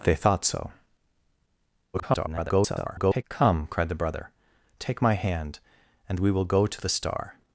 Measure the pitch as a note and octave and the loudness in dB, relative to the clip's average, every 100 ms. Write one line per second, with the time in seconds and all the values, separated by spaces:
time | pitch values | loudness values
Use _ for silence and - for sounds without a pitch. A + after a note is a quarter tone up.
0 | - D#2+ G#2+ F#2 - G1+ - - _ _ | 2 4 2 2 -2 -4 -8 -16 _ _
1 | _ _ _ _ _ _ _ _ _ - | _ _ _ _ _ _ _ _ _ -10
2 | - - E2+ E2 D#2+ F#2+ G2+ - - - | -2 -2 -2 -4 0 2 2 -2 -6 0
3 | F#2+ B2+ - - C3 E2 D#2 - E2 E2 | 2 2 -4 2 4 4 -2 -4 -2 -2
4 | E2 - - _ _ _ _ _ - B2+ | -4 -4 -12 _ _ _ _ _ -6 0
5 | A#2+ G#2 G2+ E2+ D2+ - _ _ _ _ | 2 2 0 -2 -4 -10 _ _ _ _
6 | - F2+ G2 F#2+ F#2 G2 G#2 - F#2+ - | -6 0 2 2 2 2 2 -2 -4 -4
7 | - - - - _ | -4 -6 -8 -18 _